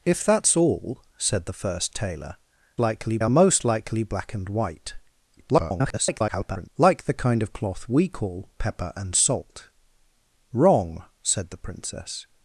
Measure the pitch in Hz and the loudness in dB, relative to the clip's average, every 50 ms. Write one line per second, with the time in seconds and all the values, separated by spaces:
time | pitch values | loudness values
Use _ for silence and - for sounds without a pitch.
0 | _ 175 175 - - - 214 214 - - - 165 170 156 98 - - - 123 - | _ 0 0 2 4 2 2 4 4 4 4 6 4 4 4 0 -2 -8 -10 -10
1 | _ _ _ _ - - - 95 85 - 92 - - 101 87 87 - - - - | _ _ _ _ -2 0 0 0 -2 -4 -10 -4 -4 -4 -2 -2 -6 -6 -4 -4
2 | - 92 85 73 - - 95 _ _ _ _ _ _ _ _ - 120 110 110 - | -4 -4 -4 -8 -10 -14 -14 _ _ _ _ _ _ _ _ 0 0 0 0 -2
3 | - 110 113 110 110 113 123 156 190 190 - - - 120 113 110 - - 113 110 | -4 -4 0 0 2 4 6 8 6 6 4 2 2 0 0 0 -2 -4 -4 -4
4 | 110 - 104 95 - - - 104 92 98 98 113 110 90 78 73 _ - - - | -2 -2 -4 -6 -6 -6 -8 -8 -6 -4 -2 -2 -2 -2 -4 -10 _ -12 -12 -12
5 | _ _ _ _ _ _ _ - - - 131 - 82 78 95 87 131 - - 104 | _ _ _ _ _ _ _ -20 -2 2 2 2 2 0 0 -2 -2 -2 0 -2
6 | - - - - 107 - - 95 98 - 92 95 - - _ - 143 190 170 - | -2 -2 0 0 -2 -2 -2 -4 -4 -4 -6 -8 -8 -10 _ 4 4 4 4 2
7 | - - - - - 123 120 113 107 101 - - 113 98 90 - - - 117 147 | -2 -4 -4 0 0 2 2 2 0 -4 -4 -6 -4 -4 -4 -6 -6 0 2 2
8 | 185 180 - - 107 95 87 90 104 - _ _ - 110 - - 90 87 - - | 2 0 -2 -6 -6 -6 -6 -8 -12 -14 _ _ -4 -4 -2 -4 -8 -8 -6 -8
9 | 101 95 90 - - - 131 92 - - _ - - _ _ _ _ _ _ _ | -8 -2 0 2 2 2 0 -2 -4 -10 _ -20 -20 _ _ _ _ _ _ _
10 | _ _ _ _ _ _ _ _ _ _ - 113 151 196 175 117 92 82 80 82 | _ _ _ _ _ _ _ _ _ _ 2 4 6 6 6 4 2 -2 -8 -12
11 | - _ _ _ _ - - - 92 - 92 - - - 90 - - - - - | -14 _ _ _ _ -2 -2 -2 -4 -8 -12 -12 -12 -12 -12 -10 -12 -12 -12 -12
12 | - - - - - _ _ _ | -12 -12 -12 -14 -14 _ _ _